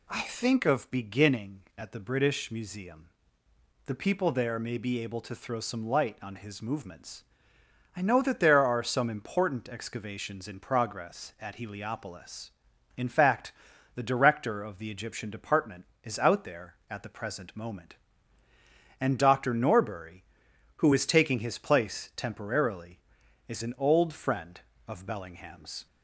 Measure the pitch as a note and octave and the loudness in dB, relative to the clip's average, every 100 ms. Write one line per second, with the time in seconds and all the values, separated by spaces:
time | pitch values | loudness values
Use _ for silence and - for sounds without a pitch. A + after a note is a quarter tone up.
0 | _ - - - B3 C4 E3+ C3 - B2+ | _ -8 -8 -2 2 4 4 2 0 -4
1 | G#2+ A2+ D3+ B2 G2 G2 - - A2 A2+ | -2 4 6 4 -4 -16 -20 -14 -10 -10
2 | G2 C3 C#3+ C3+ - A2+ G#2 G#2+ F2+ D#2 | -4 2 2 0 -6 -8 -8 -10 -14 -16
3 | E2+ _ _ _ _ _ _ _ - C3+ | -20 _ _ _ _ _ _ _ -8 -2
4 | G3 G3 F3+ B2+ A#2 A#2 A2+ A#2+ B2 B2 | -2 0 0 0 -2 -2 -4 -4 -2 -4
5 | A2+ A#2 - A#2 - A2+ - A#2 A2 C#3 | -4 -8 -8 -12 -6 -6 -6 -6 0 0
6 | B2 - G2 F#2+ G#2+ G2 A2 D3+ G2 E2 | 0 -6 -14 -14 -14 -10 -6 -6 -6 -16
7 | - - _ _ _ _ _ _ _ - | -18 -18 _ _ _ _ _ _ _ -4
8 | F#3+ B3+ C4 A#3+ E3 C#3+ C3 A#2+ A2+ C3+ | 2 2 2 4 6 8 6 2 0 -2
9 | A#2 G#2+ - - F3+ B2+ - A#2 - A#2 | -2 -4 -4 -2 0 -2 -8 -12 -10 -10
10 | G2+ G2+ - G2 F#2 F#2+ - C3 A#2 G2+ | -10 -10 -10 -10 -12 -14 0 2 2 -4
11 | E2+ - - _ G#2+ G2+ A2+ G2+ G#2 A2+ | -12 -14 -18 _ -12 -10 -10 -8 -6 -8
12 | F#2+ E2+ - - - _ _ _ _ - | -10 -14 -16 -16 -18 _ _ _ _ -6
13 | B2 - C#3+ A#2+ - _ - - _ - | -2 6 6 4 -6 _ -20 -20 _ -8
14 | A2+ B2 C#3 D3 A#2+ G#2 G#2 F#2+ G#2+ G2+ | -2 6 6 6 -4 -6 -8 -8 -10 -8
15 | A2 - G#2+ - - D#3 A#2 F2+ - _ | -8 -8 -8 -10 2 2 2 -16 -20 _
16 | A2+ G#2 C#3 G3+ - F2 F2+ _ _ G#2 | -12 2 4 4 -2 -14 -16 _ _ -12
17 | G#2+ - A2 - F2+ A2 A2+ G2 E2+ - | -12 -8 -8 -8 -12 -10 -8 -10 -14 -20
18 | _ _ _ _ _ _ _ - _ _ | _ _ _ _ _ _ _ -20 _ _
19 | C3 B2+ C3+ C3+ C3 A#2 C3 A#3 A#2 F2 | 0 4 6 6 2 2 4 4 2 -8
20 | D#2+ F2+ _ _ _ _ _ - D#3 C3+ | -14 -20 _ _ _ _ _ 2 4 4
21 | - D#3+ D#3 B2 A2+ - - D3 G#2+ - | 6 4 4 0 -2 -8 4 4 4 -8
22 | - - A#2+ G#2+ G#2 C3 C3 F#2 F2 F2+ | -12 -8 -6 -6 -2 0 0 -4 -14 -20
23 | _ _ _ _ - A2+ A2+ B2 C#3 E3 | _ _ _ _ -12 -8 -6 -2 4 4
24 | E3+ - - G#2 E2+ F2 _ _ - F#2 | 4 -2 -2 -2 -6 -18 _ _ -12 -10
25 | F#2+ G#2+ F#2 F2 F2 E2+ D#2+ - - _ | -8 -8 -8 -14 -16 -16 -14 -14 -16 _